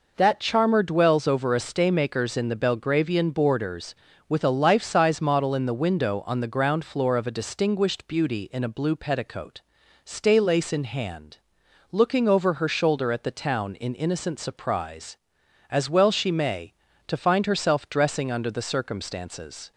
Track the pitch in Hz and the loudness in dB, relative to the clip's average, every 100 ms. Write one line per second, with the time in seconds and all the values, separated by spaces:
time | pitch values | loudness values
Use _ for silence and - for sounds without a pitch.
0 | _ - 196 - - 226 226 220 170 165 | _ 2 2 2 0 2 4 4 2 4
1 | 170 156 143 135 127 120 - - 180 175 | 6 6 2 0 2 0 0 0 2 2
2 | 143 131 120 127 120 113 123 117 139 143 | 0 -2 -2 -2 -2 0 0 0 0 0
3 | 156 175 170 147 147 127 101 87 - - | 2 0 0 2 2 2 -2 -8 -14 -20
4 | _ _ _ 156 139 131 151 220 - 180 | _ _ _ 0 0 4 4 4 2 2
5 | 160 151 151 143 135 135 127 120 165 185 | 2 2 0 0 0 -2 -2 -2 0 0
6 | 120 101 - 123 117 131 135 156 - 143 | 0 -2 -4 -4 -4 0 0 0 -4 -2
7 | 127 123 120 117 - - 202 202 196 - | 0 0 -2 -6 -8 -2 -2 0 -2 -4
8 | - 160 156 110 98 127 120 113 147 156 | -6 -2 0 -2 -6 -6 -6 -2 -2 -2
9 | 151 131 110 - 76 - _ _ _ _ | -2 -4 -4 -10 -12 -18 _ _ _ _
10 | - - 214 220 196 170 - 156 127 131 | -16 -2 4 4 4 2 0 -4 -4 -6
11 | 104 82 76 - _ _ _ _ _ 190 | -6 -10 -16 -20 _ _ _ _ _ 0
12 | 233 262 226 196 180 143 156 - 165 147 | 2 2 4 4 2 0 -2 2 2 2
13 | 123 117 135 - 151 120 101 95 123 127 | 0 -2 -4 -4 -2 -2 -2 -4 -6 -4
14 | 160 180 180 151 - - - 98 80 80 | -4 -2 -4 -6 -10 -8 -4 -2 -4 -12
15 | - - _ _ _ _ _ 139 135 175 | -16 -20 _ _ _ _ _ -4 0 4
16 | 208 202 196 165 143 95 85 _ _ _ | 4 2 -2 0 -2 -4 -10 _ _ _
17 | - 156 180 190 202 196 - 147 - 143 | -8 -2 2 2 0 -2 0 0 0 0
18 | 147 - 135 120 117 110 - 139 - 104 | 0 0 -4 -4 -4 -6 -4 -4 -4 -8
19 | - 92 90 - 78 - - | -8 -10 -10 -12 -14 -16 -18